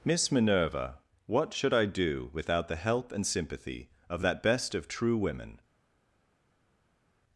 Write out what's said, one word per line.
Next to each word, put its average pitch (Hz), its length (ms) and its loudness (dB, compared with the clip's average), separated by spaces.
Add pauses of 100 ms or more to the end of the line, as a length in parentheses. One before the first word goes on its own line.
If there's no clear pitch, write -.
"Miss 165 280 2
Minerva 82 640 2 (300)
what 143 260 0
should 131 220 0
I 110 100 4
do 76 480 -2
without 85 360 -2
the 95 100 -4
help 117 340 -2
and 101 160 -4
sympathy 69 640 -6 (200)
of 85 120 -4
that 90 220 0
best 120 300 2
of 90 140 -4
true 117 300 0
women? 64 420 -4 (1800)